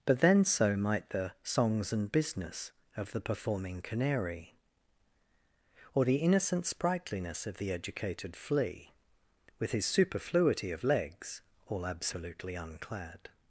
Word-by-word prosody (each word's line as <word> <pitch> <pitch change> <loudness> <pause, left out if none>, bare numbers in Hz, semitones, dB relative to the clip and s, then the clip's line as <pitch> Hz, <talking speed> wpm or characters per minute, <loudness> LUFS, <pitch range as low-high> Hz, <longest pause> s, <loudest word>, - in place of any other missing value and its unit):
But 135 -3 +5
then, 195 +6 +8
so 110 - +5
might 105 +1 0
the 95 -1 -3
"songs 110 -5 +1
and 105 -2 -1
business" 105 - -1 0.2
of - - -6
the - - -4
performing 95 -4 -4
canary, 95 - -2 1.4
or 135 -1 +4
the 130 +2 +4
innocent 180 +2 +3
sprightliness 105 - -2
of 105 - -8
the 100 -1 -3
educated 85 -1 -6
flea, - - -2 0.7
with - - -2
his - - +1
superfluity 175 -3 +3
of - - -7
legs, - - -1 0.3
all 90 - -4
absolutely 90 0 -5
unclad. 80 -2 -10
105 Hz, 125 wpm, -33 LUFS, 90-150 Hz, 1.4 s, then